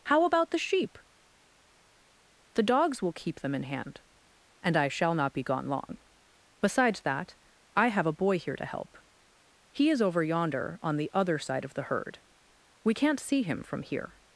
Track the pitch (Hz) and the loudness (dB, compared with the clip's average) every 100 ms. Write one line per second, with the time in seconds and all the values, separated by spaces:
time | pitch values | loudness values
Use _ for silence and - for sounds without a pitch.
0 | - 302 339 330 330 330 - 381 226 - | 4 4 6 4 2 -2 0 0 0 -6
1 | - _ _ _ _ _ _ _ _ _ | -20 _ _ _ _ _ _ _ _ _
2 | _ _ _ _ _ - 220 254 330 262 | _ _ _ _ _ 0 2 4 2 0
3 | 180 - 175 - 139 139 131 135 - - | -4 -4 -8 -4 -4 -4 -4 -8 -8 -14
4 | _ _ _ _ _ _ 180 160 143 - | _ _ _ _ _ _ 0 2 2 2
5 | 170 165 139 - 131 131 135 135 - - | 0 2 0 -2 -2 -4 -2 -6 -6 -16
6 | _ _ _ _ _ _ 202 - 247 190 | _ _ _ _ _ _ 0 2 2 0
7 | 147 139 180 - _ _ _ - 240 202 | -4 -4 -6 -16 _ _ _ 2 2 2
8 | 160 156 190 180 - - - - - - | 0 0 0 0 -4 -8 -8 -8 -10 -18
9 | _ _ _ _ _ _ _ - 294 285 | _ _ _ _ _ _ _ 0 2 4
10 | 202 170 156 165 170 135 - 170 165 151 | 2 2 2 2 0 -2 -4 -4 -2 -2
11 | 147 190 185 151 - 131 135 - 139 127 | 0 0 0 -2 -2 -4 -4 -8 -4 -4
12 | - - _ _ _ _ _ _ 220 220 | -4 -14 _ _ _ _ _ _ -2 2
13 | 294 285 - 277 190 117 - 139 - 139 | 2 0 0 0 0 -4 -4 -8 -6 -6
14 | - - _ | -8 -16 _